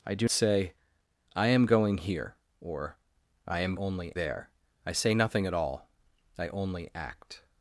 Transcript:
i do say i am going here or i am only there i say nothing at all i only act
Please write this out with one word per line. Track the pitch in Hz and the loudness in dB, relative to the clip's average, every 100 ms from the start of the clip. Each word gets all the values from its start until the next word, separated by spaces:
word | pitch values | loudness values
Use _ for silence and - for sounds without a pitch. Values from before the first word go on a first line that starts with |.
i | - | -6
do | 101 117 | -2 0
say | - 110 101 90 _ _ _ _ _ _ 90 | 2 4 4 0 _ _ _ _ _ _ 0
i | 110 | 4
am | 127 117 | 4 6
going | 113 107 95 | 6 4 0
here | 90 87 58 _ _ _ | -2 -4 -6 _ _ _
or | 85 76 73 - _ _ _ _ - | -10 -8 -8 -12 _ _ _ _ -6
i | 85 | -2
am | 92 | -2
only | 92 98 92 85 | -2 -4 -4 -6
there | - 80 58 - _ _ _ | -4 -4 -4 -10 _ _ _
i | - | -6
say | - 113 | 0 2
nothing | 110 110 107 95 | 2 2 0 0
at | |
all | 87 76 67 - _ _ _ _ - | 0 -2 -6 -14 _ _ _ _ -10
i | 87 | -8
only | 98 95 87 85 | -4 -4 -4 -8
act | 85 69 - - - _ _ | -10 -12 -12 -20 -20 _ _